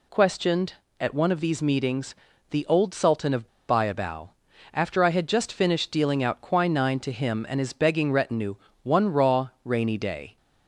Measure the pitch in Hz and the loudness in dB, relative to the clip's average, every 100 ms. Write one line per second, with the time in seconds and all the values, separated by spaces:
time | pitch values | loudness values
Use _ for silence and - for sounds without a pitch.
0 | _ - 190 - 180 175 185 - _ _ | _ 2 2 4 -2 0 -2 -8 _ _
1 | 123 139 170 170 165 156 151 139 127 131 | -4 0 0 0 -2 0 0 0 0 -4
2 | 131 - _ _ _ 147 147 165 208 - | -8 -16 _ _ _ -6 2 2 2 0
3 | 170 151 147 131 113 _ - 117 107 98 | 2 2 0 -4 -6 _ -2 0 0 -4
4 | 90 80 80 _ _ - - - 170 185 | -6 -8 -14 _ _ -20 -10 -4 -2 2
5 | 175 175 165 226 - - 180 165 - 156 | 2 2 0 -2 -2 -2 0 0 -2 -2
6 | 147 139 123 - - 180 175 151 131 131 | 0 0 -2 -4 -2 0 2 2 0 -2
7 | 135 117 131 110 113 135 131 - 156 160 | -6 -4 -2 -2 -4 -4 -4 0 0 2
8 | 151 135 131 113 104 101 _ _ 127 165 | 0 0 0 -2 -4 -6 _ _ 0 2
9 | 208 143 135 127 131 _ 120 120 113 107 | 2 2 4 2 -2 _ -4 -2 0 -2
10 | 101 76 71 _ _ _ | -4 -6 -12 _ _ _